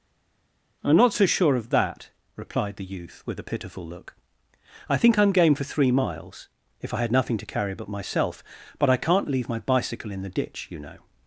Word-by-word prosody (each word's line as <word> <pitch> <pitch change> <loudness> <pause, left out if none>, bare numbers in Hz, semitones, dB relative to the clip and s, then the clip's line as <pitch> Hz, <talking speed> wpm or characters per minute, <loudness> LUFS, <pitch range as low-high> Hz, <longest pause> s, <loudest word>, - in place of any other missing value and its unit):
"I'm 150 - +4
not 240 +2 +7
so 200 - +4
sure 160 -6 +3
of 120 -2 -5
that," - - 0 0.3
replied 100 -1 -4
the 95 - -7
youth, 85 -3 -11
with - - -6
a - - -10
pitiful 90 - -7
look. 85 +1 -13 0.7
"I - - +2
think 235 -2 +5
I'm 205 -2 +5
game 170 -5 +6
for 140 -1 -5
three 140 -4 +1
miles, 90 -9 -3 0.3
if - - -7
I 120 - -2
had 115 -1 -1
nothing 125 -2 +2
to - - -11
carry 100 -1 -3
but 100 - -11
myself, 100 -1 -3 0.4
but 145 - +2
I 130 - +6
can't 175 +5 +1
leave 130 -3 -2
my 115 - -3
bicycle 120 -3 -2
in 95 -1 -7
the 95 - -7
ditch, - - -5
you - - -9
know!" 75 0 -13
120 Hz, 210 wpm, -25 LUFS, 95-145 Hz, 0.7 s, not